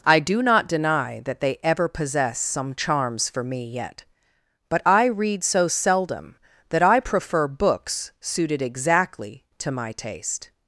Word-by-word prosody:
I 155 0 +8
do 190 +9 0
not 230 -3 +5
deny 155 -8 -1
that 130 -1 -6
they 135 -2 -1
ever 165 +2 +2
possess 140 -6 -2
some 135 -2 -3
charms 125 -6 0
for 125 - -5
me 125 0 -7
yet. 120 0 -10 0.6
But 170 +1 0
I 210 +5 +7
read 210 -5 -1
so 180 -2 +3
seldom, 185 +2 0 0.3
that 165 +1 +1
I 225 +7 +8
prefer 180 - -1
books 145 +8 -1
suited 155 -5 -2
exactly 130 - -1
to 145 - -4
my 120 -4 -6
taste. - - -7
155 Hz, 150 wpm, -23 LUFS, 130-180 Hz, 0.6 s, I